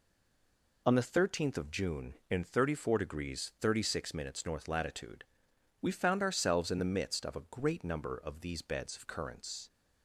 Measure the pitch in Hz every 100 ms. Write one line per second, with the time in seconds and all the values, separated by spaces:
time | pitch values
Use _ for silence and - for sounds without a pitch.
0 | _ _ _ _ _ _ _ _ 123 123
1 | 123 175 196 - 147 - 76 82 95 73
2 | 64 - _ 92 87 123 139 147 - 110
3 | 95 76 69 65 - _ 110 110 107 82
4 | - 82 67 - - 78 - 80 76 -
5 | 58 - - _ _ _ _ _ 160 185
6 | 185 196 196 - 95 87 85 90 90 95
7 | - - 78 73 78 - 147 170 85 82
8 | 67 65 76 76 87 85 - 71 - -
9 | - - 71 69 - - - _ _ _